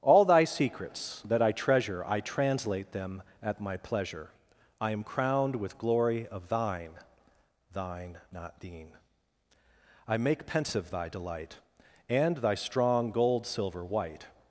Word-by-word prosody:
All 200 +1 +10
thy 170 -3 +9
secrets 145 -5 -3
that 115 +2 +3
I 110 - +5
treasure 105 -7 +2
I 105 0 0
translate 105 -6 -1
them 95 -1 -7 0.2
at 105 -1 -4
my 100 -2 -5
pleasure. - - -5 0.5
I 110 0 -1
am 105 -1 -4
crowned 135 +2 +1
with 100 -5 -6
glory 115 0 +1
of 95 -4 -12
thine. 100 -8 -2 0.8
Thine, 90 -2 -8
not 85 -1 -13
thine. 85 -3 -15 1.1
I 110 - +1
make 150 +6 0
pensive 115 - -1
thy 85 -2 -5
delight, 85 0 -9 0.5
And 155 +7 +3
thy 110 -6 +2
strong 120 0 +1
gold 120 +1 +2
silver 95 -7 -4
white. 90 -6 -4
110 Hz, 135 wpm, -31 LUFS, 95-125 Hz, 1.1 s, All